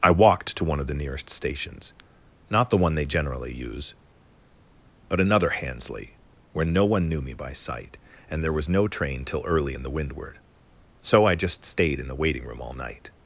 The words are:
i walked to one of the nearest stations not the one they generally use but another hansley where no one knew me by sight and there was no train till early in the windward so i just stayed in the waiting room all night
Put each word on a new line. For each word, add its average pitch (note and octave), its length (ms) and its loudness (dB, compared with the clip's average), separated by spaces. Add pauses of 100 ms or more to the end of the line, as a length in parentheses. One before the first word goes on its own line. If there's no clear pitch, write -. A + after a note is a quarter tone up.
i F2+ 60 6
walked F2+ 480 4
to - 60 -2
one D#2 160 0
of C#2 80 -4
the C#2+ 80 -4
nearest C#2 340 -6
stations - 640 -4 (560)
not G#2+ 220 2
the G#2 60 4
one E2+ 180 2
they D2+ 100 0
generally B1+ 480 -4
use B1 400 -10 (1160)
but F#2 120 -2
another G2 300 4
hansley A1+ 720 -8 (320)
where E2 140 0
no F2+ 200 4
one G2 220 2
knew D#2 140 -2
me C2 120 -10
by C2+ 200 -12
sight - 440 -6 (320)
and D#2 140 -4
there D#2+ 80 0
was D2+ 160 0
no G2 200 4
train C2+ 380 -4
till - 180 -4
early D2+ 300 0
in B1+ 120 -8
the C2+ 120 -8
windward C#2 440 -8 (600)
so G#2+ 240 6
i F#2 120 4
just F2 280 -2
stayed D2 380 2
in B1+ 60 -8
the C2 120 -8
waiting C2+ 260 -2
room A#1+ 180 -12
all B1 120 -12
night B1 380 -12 (160)